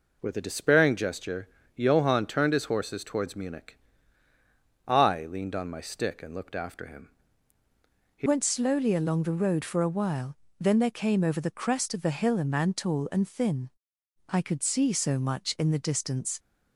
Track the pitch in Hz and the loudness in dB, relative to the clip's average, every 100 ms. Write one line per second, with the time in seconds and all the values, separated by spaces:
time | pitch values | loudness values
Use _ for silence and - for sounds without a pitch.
0 | _ _ 104 104 90 - - 151 156 110 | _ _ -8 -6 -8 -2 4 6 6 2
1 | 101 87 - 90 98 _ _ - 123 151 | -2 -4 -8 -8 -10 _ _ -2 4 4
2 | 139 123 107 - 147 147 - 110 - 101 | 4 2 0 0 2 0 0 -2 -2 -10
3 | - 110 101 101 92 82 - _ _ _ | -6 -4 -4 -6 -10 -10 -16 _ _ _
4 | _ _ _ _ _ _ _ _ - 127 | _ _ _ _ _ _ _ _ 2 4
5 | 123 85 80 95 95 95 90 82 - - | 4 2 -6 -8 -6 -6 -6 -10 -12 -6
6 | 110 - 82 87 - 92 87 - 82 71 | -6 -6 -10 -10 -8 -8 -8 -12 -16 -16
7 | - _ _ _ _ _ _ _ _ _ | -20 _ _ _ _ _ _ _ _ _
8 | _ _ - 294 - - 247 285 247 175 | _ _ 0 0 0 0 0 2 2 2
9 | 160 160 165 165 202 165 - 175 170 180 | 2 0 0 0 2 0 0 0 0 0
10 | 202 143 131 - - _ 190 220 233 - | -2 -2 -6 -12 -20 _ 2 4 2 0
11 | 220 208 165 160 160 - - 254 - 202 | 2 4 4 2 -4 -4 -2 -2 -2 -2
12 | 165 147 233 226 143 143 170 185 190 147 | -2 0 0 2 0 2 0 0 -2 -2
13 | 143 190 196 - 240 135 127 _ _ _ | 0 -2 -2 0 0 0 -6 _ _ _
14 | _ _ - 185 - 151 - - 269 196 | _ _ -2 -2 0 -2 -2 2 2 2
15 | 151 135 131 131 - - 156 156 156 143 | 0 0 0 -2 -4 0 2 2 0 -4
16 | - 131 - - _ _ _ | -2 -4 -4 -8 _ _ _